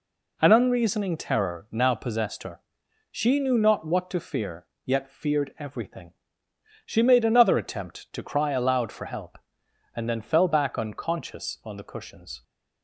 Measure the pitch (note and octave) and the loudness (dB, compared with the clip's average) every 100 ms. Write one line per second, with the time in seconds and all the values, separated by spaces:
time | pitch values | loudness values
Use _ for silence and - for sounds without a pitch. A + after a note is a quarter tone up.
0 | _ _ _ _ E3 A3+ B3 B3 A3+ G#3 | _ _ _ _ 6 6 4 2 0 0
1 | G3 E3 - B2+ F#2+ E2+ - A2+ B2+ A#2 | -2 -4 0 0 0 -4 -8 0 0 0
2 | B2 A2 G#2+ - F#2+ E2+ _ _ _ _ | -2 -2 -2 -6 -12 -12 _ _ _ _
3 | _ - A#3 C#4+ C4+ A#3+ G#3+ G#3+ D#3+ F3 | _ -2 0 2 2 4 4 2 0 -2
4 | F3+ F3+ - C3+ G2 E2+ _ _ - C3+ | 0 -6 -2 -4 -4 -6 _ _ -2 -2
5 | - _ D3 D3 C#3+ - C#3+ - G2 F#2+ | -2 _ -2 0 -2 -8 -8 -8 -8 -10
6 | F2 _ _ _ _ _ _ _ - A3 | -16 _ _ _ _ _ _ _ -2 2
7 | A#3+ B3 A3 A#3 G3+ C3+ - G#2+ F2+ - | 6 6 6 6 6 4 0 -8 -8 -12
8 | - - A2+ C#3+ D3 C3 B2 B2+ A2+ - | -12 -10 -4 -2 0 0 2 0 -2 -8
9 | G2 A#2 F2+ - _ _ _ _ _ - | -8 -8 -10 -18 _ _ _ _ _ -6
10 | A#2 A#2 - D#3 F3+ D3+ C#3+ - G#2+ G#2 | -2 -4 0 2 4 2 0 -4 -6 -6
11 | - - - E2+ - - A2 G2+ - A2+ | -4 -4 -6 -10 -10 -10 -10 -10 -10 -12
12 | - F#2+ F#2+ - _ _ _ _ | -12 -18 -16 -18 _ _ _ _